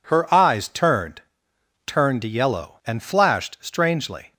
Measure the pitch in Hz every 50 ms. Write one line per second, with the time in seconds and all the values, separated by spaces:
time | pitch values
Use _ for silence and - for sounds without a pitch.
0 | _ - 156 165 165 - - 180 190 160 120 104 - - _ - 175 165 135 104
1 | 87 78 65 - _ _ _ _ _ _ _ _ _ _ _ _ _ - - 156
2 | 143 139 131 120 110 110 110 117 131 135 110 87 - - - _ _ - 113 117
3 | - - - 196 202 175 117 92 - - - _ - - - - 170 165 170 156
4 | - - 95 - - - _